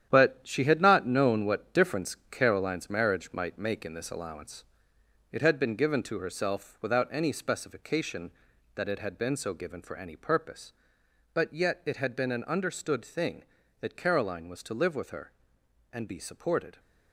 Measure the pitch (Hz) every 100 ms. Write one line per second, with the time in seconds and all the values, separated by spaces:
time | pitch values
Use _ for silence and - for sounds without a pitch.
0 | _ 135 131 - - - 135 160 196 185
1 | 120 127 135 110 104 101 - 170 185 98
2 | 87 - _ - 123 98 95 90 - 101
3 | 113 92 - 92 87 - 107 104 85 82
4 | - 82 82 78 73 - - _ _ _
5 | _ _ _ 113 151 143 123 107 151 143
6 | - 104 90 - 101 98 - _ 104 120
7 | 123 135 160 - - 113 - - - 151
8 | - 90 85 _ _ _ _ - 101 101
9 | 104 87 120 143 104 80 85 87 - 87
10 | 90 78 - 156 156 - - _ _ _
11 | _ _ _ 165 160 147 180 - - 131
12 | 131 127 127 123 - 175 185 - - 135
13 | - - 160 78 - _ _ _ 117 -
14 | 175 170 101 87 85 87 - 113 180 143
15 | 87 78 - _ _ _ _ _ _ 120
16 | 110 90 - - - 165 78 - _ _
17 | _